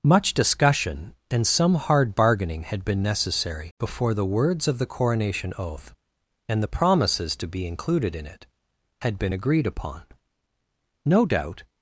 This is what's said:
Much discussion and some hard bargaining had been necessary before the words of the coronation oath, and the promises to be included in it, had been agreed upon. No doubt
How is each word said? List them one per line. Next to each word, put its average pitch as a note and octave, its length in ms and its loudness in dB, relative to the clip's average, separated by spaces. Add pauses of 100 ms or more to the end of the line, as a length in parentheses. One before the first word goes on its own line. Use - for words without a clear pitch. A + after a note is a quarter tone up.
Much F3+ 300 4
discussion A2 800 2 (160)
and A#2 160 0
some F3 300 4
hard C#3 400 2
bargaining F#2+ 480 2
had F#2+ 200 -6
been G2 200 0
necessary F2 760 -2
before A2+ 380 -2
the G2+ 100 0
words C#3 420 0
of C3 120 -2
the B2+ 80 -2
coronation G#2+ 720 -2
oath, E2 340 -8 (560)
and G#2+ 140 0
the G#2+ 40 0
promises - 680 0
to - 100 -6
be F2+ 220 -6
included F#2 480 -2
in D#2 100 -8
it, - 220 -18 (540)
had A2 180 -2
been F#2+ 140 0
agreed B2+ 340 0
upon. - 380 -6 (1000)
No G3 220 4
doubt E2+ 380 -2 (180)